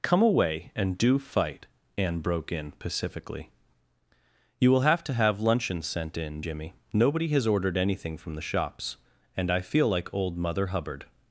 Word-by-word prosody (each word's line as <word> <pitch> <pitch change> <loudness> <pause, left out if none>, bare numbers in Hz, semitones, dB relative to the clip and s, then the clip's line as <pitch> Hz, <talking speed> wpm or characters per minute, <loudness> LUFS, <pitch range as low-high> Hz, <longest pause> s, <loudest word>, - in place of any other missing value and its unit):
"Come 180 +3 +4
away 80 - +3
and 95 -3 -1
do 125 +6 +5
fight," 140 0 -2 0.3
Anne 85 -4 -1
broke 85 -1 -2
in 75 -3 -4
pacifically. - - -6 1.1
"You 125 0 +7
will 130 0 +6
have 165 +4 +4
to 135 - -2
have 105 -3 +3
luncheon 110 -6 +1
sent 80 +1 -4
in, 75 -2 -5
Jimmy; 80 +1 -7 0.2
nobody 145 +9 +3
has 140 -6 +2
ordered 95 -4 +1
anything 90 -4 -1
from 80 -1 -9
the 80 - -8
shops, - - -3 0.4
and 90 -1 -1
I 90 +1 +2
feel 145 +9 +2
like 90 -3 -2
old 95 -3 -2
Mother 85 +3 -1
Hubbard." 90 -4 -5
95 Hz, 170 wpm, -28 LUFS, 85-120 Hz, 1.1 s, You